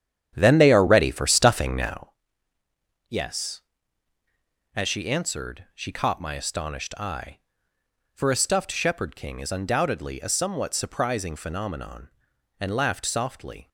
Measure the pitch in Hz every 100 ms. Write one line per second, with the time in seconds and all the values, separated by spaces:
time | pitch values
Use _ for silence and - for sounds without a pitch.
0 | _ _ _ - 104 156 147 110 92 104
1 | 69 - 71 - 120 - 67 64 57 -
2 | - _ _ _ _ _ _ _ _ _
3 | _ 107 65 - - - _ _ _ _
4 | _ _ _ _ _ _ _ - 95 104
5 | 85 151 175 - 64 62 - - - -
6 | 131 - 82 71 - 92 78 69 - -
7 | 104 69 - - _ _ _ _ _ _
8 | _ _ 135 127 - 196 - - 170 175
9 | 82 - 73 64 71 95 95 123 170 92
10 | 71 67 101 - 185 175 101 - - -
11 | 123 120 95 76 80 85 107 73 55 60
12 | 65 _ _ _ _ _ 95 110 139 -
13 | - 117 127 - 69 101 -